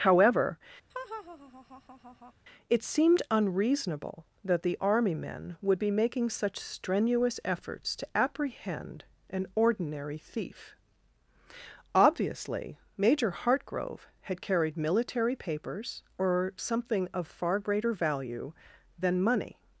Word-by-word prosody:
However, 190 +4 +6 2.1
it 235 -1 +4
seemed 330 +8 +5
unreasonable 200 - 0 0.2
that 180 -4 +1
the 180 -1 0
army 205 -2 +3
men 170 +2 -9
would 195 -2 +3
be 210 -1 +1
making 235 +3 +1
such 205 -3 -3
strenuous 240 +5 0
efforts - - -3
to - - -7
apprehend 290 -5 -2 0.3
an 190 0 -3
ordinary 155 -10 0
thief. 215 +8 -9 1.2
Obviously - - +3 0.2
Major 225 +2 +4
Hartgrove 245 +9 -2
had 185 -2 -6
carried 170 -5 0
military 230 +9 +1
papers 195 +3 -6
or 185 0 +1
something 230 -4 -1
of 180 -3 -3
far 175 +4 -1
greater 210 +3 0
value 140 - -3 0.4
than 180 0 +1
money. 230 +6 +1
200 Hz, 105 wpm, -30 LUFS, 180-235 Hz, 2.1 s, However